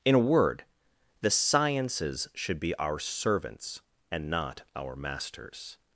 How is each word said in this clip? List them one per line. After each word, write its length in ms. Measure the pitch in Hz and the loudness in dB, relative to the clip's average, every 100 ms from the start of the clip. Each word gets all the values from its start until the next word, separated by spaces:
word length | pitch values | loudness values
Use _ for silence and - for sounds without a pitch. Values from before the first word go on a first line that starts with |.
In 120 | 131 | 8
a 40 | 135 | 6
word, 440 | 120 156 80 64 - _ _ _ _ _ | 8 6 4 0 -14 _ _ _ _ _
the 80 | 107 | 2
sciences 960 | - - 147 147 139 127 - 76 65 - | 2 4 4 2 0 -2 -2 -4 -4 -8
should 260 | - - 82 | -8 -6 -4
be 140 | 82 | -2
our 220 | - 76 76 | -2 -2 -2
servants, 840 | - - 113 101 67 53 - - _ _ _ | -6 -4 0 0 -2 -12 -14 -14 _ _ _
and 180 | 82 76 | -6 -2
not 340 | 82 69 - - | -2 -4 -10 -12
our 200 | - 67 | -10 -8
masters. 800 | 64 69 67 - - 57 - - - _ | -8 -8 -8 -10 -12 -16 -16 -18 -18 _